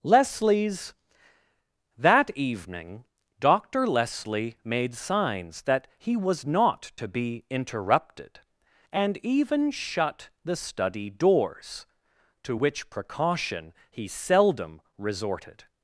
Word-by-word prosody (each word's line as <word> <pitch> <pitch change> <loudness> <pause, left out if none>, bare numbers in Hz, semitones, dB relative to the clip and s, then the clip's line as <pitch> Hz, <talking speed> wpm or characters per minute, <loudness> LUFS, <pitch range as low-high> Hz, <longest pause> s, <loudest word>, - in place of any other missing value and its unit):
LESLIE'S 210 -5 +4 1.0
That 285 - +7
evening 100 -6 -6 0.4
Doctor 215 - +4
Leslie 115 - -1
made 120 +1 -2
signs 115 - -3
that 130 -1 +1
he 235 +2 -2
was 190 -8 -1
not 205 +11 +2
to 115 - -7
be 120 +2 -5
interrupted, 125 -6 -1 0.5
and 200 0 0
even 290 +3 +2
shut 165 - -3
the 175 +1 -3
study 105 - -4
doors, 180 - +1 0.6
to 125 - -4
which 145 +5 -1
precaution 105 - -3 0.2
he 110 -5 -10
seldom 185 - +2 0.2
resorted. 100 -3 -6
130 Hz, 100 wpm, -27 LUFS, -, 1.0 s, That